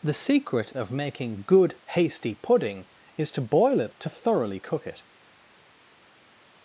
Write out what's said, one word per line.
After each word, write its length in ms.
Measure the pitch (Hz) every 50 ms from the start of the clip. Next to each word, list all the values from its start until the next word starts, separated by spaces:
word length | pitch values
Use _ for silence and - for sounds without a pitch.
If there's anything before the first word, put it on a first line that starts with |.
| -
The 100 | 151 147
secret 580 | - - - 285 285 277 - - 117 104 -
of 200 | - 131 113 92
making 520 | 123 139 143 143 - - 135 117 107 98 101
good 320 | - 180 190 180 160 - - - -
hasty 440 | - 175 175 156 - - - 117 104
pudding 540 | - - - 240 233 143 107 101 95 90 - - - - - -
is 120 | - 156 -
to 100 | - 156
boil 380 | 127 110 - 160 220 269 277 175
it 140 | 113 104 - _
to 100 | - 156
thoroughly 500 | - - - 233 220 160 117 104 98 95
cook 260 | - - 170 143 -
it. 180 | - - - - - _ _ - - - _ _ _ _ - - - _ _ - _ - _ - _ _ _ _ - - - - - _ -